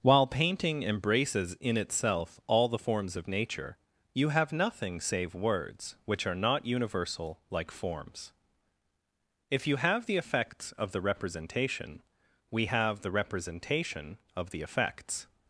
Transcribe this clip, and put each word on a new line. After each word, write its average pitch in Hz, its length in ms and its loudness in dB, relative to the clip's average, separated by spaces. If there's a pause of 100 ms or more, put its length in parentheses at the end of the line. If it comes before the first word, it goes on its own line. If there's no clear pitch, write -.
While 135 240 10
painting 160 560 0
embraces 104 760 2
in 117 180 2
itself 98 720 0
all 117 200 6
the 117 120 0
forms 101 400 -2
of 85 100 -8
nature, 98 520 -4 (360)
you 139 160 2
have 151 220 2
nothing 156 480 -2
save 90 340 -2
words, 92 640 -2 (100)
which 107 220 -2
are 90 80 -2
not 117 300 0
universal, 95 720 -2 (100)
like 82 220 -4
forms. - 600 -8 (1160)
If 135 160 0
you 139 120 2
have 190 280 2
the 202 100 -2
effects - 580 -2
of 98 180 -4
the 95 100 -2
representation, 95 1000 -4 (480)
we 113 140 0
have 110 360 0
the 92 120 -4
representation 92 1040 -4 (180)
of 90 140 -4
the 78 120 -6
effects. - 680 -2 (220)